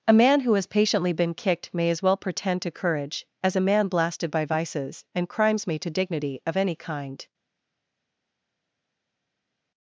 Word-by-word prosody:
A 220 - +8
man 260 +6 +7
who 235 -4 +3
has 195 -2 +1
patiently 205 -3 +2
been 170 0 0
kicked 175 -2 -2
may 170 -1 +1
as 170 +1 -1
well 190 0 +4
pretend 185 -1 -3
to 175 - -3
courage, 155 -4 -3 0.2
as 190 - +2
a 190 - +2
man 200 +2 +3
blasted 170 -2 -1
by 155 0 0
vices 155 -3 -4
and 175 -1 -1
crimes 215 +1 +1
may 160 -4 -2
to 170 - -5
dignity 155 -7 -3
of 165 - -2
any 190 -2 +1
kind. 145 -4 -9
175 Hz, 165 wpm, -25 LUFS, 165-195 Hz, 0.2 s, A